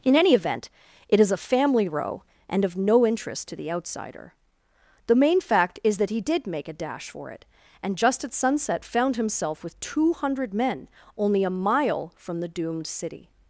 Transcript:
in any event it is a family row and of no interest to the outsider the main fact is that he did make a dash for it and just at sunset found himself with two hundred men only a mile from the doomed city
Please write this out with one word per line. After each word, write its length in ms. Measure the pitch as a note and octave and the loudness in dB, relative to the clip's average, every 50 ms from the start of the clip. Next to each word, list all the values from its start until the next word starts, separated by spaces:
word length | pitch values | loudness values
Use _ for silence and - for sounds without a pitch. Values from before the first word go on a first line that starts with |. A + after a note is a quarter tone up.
| _ | _
in 120 | C4 C4 | 4 4
any 180 | D#4 F4 G4 C4+ | 6 6 6 4
event 360 | G3+ D#3+ D#3+ A#2+ A#2+ - - _ _ _ _ _ _ _ - | 4 4 -2 -6 -6 -10 -16 _ _ _ _ _ _ _ 2
it 100 | - G3+ | 4 6
is 120 | G#3+ F#3 | 6 4
a 60 | G3+ | 4
family 500 | F3 - - B3+ B3+ C#4+ C#4+ C4 A#3 G#3 | -4 0 0 2 2 4 4 4 2 2
row 360 | F3 D3+ D3 - - - F#3+ _ _ _ _ _ - | 0 -2 -4 -4 -4 -8 -10 _ _ _ _ _ -4
and 160 | - F#3+ G3 | 0 0 0
of 120 | F#3 F3 | 0 -2
no 280 | F#3 F#3+ G3+ A3 B3 A#3+ | -2 2 4 6 6 6
interest 420 | A3 A#3 G#3+ - - A2 - - | 4 2 -2 -6 -10 -10 -10 -12
to 80 | - E3 | -12 -12
the 160 | D#3 D3 D3+ | -10 -6 -6
outsider 640 | E3+ F3 E3+ - - - - - - - - - _ _ _ _ _ _ _ _ _ _ _ _ _ _ _ | -6 -6 -6 -10 -12 -12 -12 -14 -16 -18 -20 -20 _ _ _ _ _ _ _ _ _ _ _ _ _ _ _
the 80 | - A#3 | 2 4
main 260 | B3 C#4 D4+ F4 F#4+ | 6 6 6 4 2
fact 380 | - - A3 F#3+ F3 F3+ _ - - | 2 2 2 2 2 2 _ -2 -2
is 160 | A3 G#3 F3+ | -2 0 0
that 120 | G#3 G3 | -2 -2
he 100 | G#3+ A3+ | -2 -4
did 280 | G3 D4 D#4+ D#4+ - | -2 -2 -2 -2 -2
make 220 | G3 E3 D3 - - | -4 -8 -6 -8 -10
a 40 | |
dash 380 | D3+ - D#3+ D3 B2 C#3 - | -10 -10 -8 -8 -8 -10 -12
for 240 | - - C#3+ C#3+ C3 | -14 -14 -12 -12 -12
it 140 | G#2+ - - _ _ _ _ _ _ _ | -14 -16 -20 _ _ _ _ _ _ _
and 160 | - F#3+ G3 | -6 -6 -2
just 260 | E3 A3+ B3 C4 - - | 2 2 2 2 0 -10
at 100 | B3 - | -10 -6
sunset 500 | - C4 C4 C#4+ D4 - - F3 - - | -2 0 0 0 0 -2 -4 -4 -6 -6
found 320 | - - A#3+ B3 C#4 B3 | -4 -2 0 0 0 0
himself 480 | A3 A#3 G#3+ - - F3+ D#3 D#3 - - | -2 -4 -4 -4 -4 -4 -4 -6 -8 -10
with 160 | E3 - _ | -14 -12 _
two 340 | - - - D4 D#4 E4 E4 | -14 -6 -2 0 2 2 0
hundred 400 | - - C#4 C4+ C4+ C4 G#3 F#3+ | 0 -2 -2 -2 -2 -4 -4 -2
men 340 | G#3 B3+ B3+ F#3+ C3 - - _ - - - _ | -2 0 0 -2 -4 -10 -18 _ -20 -20 -18 _
only 260 | - G#3 G#3 G3+ G3 G3 | -2 0 2 2 2 2
a 60 | F#3 | 0
mile 640 | F#3 F#3 F#3+ G3 A#3 C#4 D4+ A3 D#3 D3 D3+ F3 _ | -2 -2 0 0 2 2 2 0 0 -2 -4 -8 _
from 240 | _ - - E3+ E3+ | _ -10 -8 -6 -6
the 80 | E3+ | -6
doomed 400 | E3+ E3 F3+ E3 E3 D#3+ E3 D#3 | -6 -6 -6 -4 -4 -4 -6 -8
city 420 | - - - F3 D#3+ D3+ - - _ _ _ _ | -8 -10 -8 -8 -10 -10 -12 -18 _ _ _ _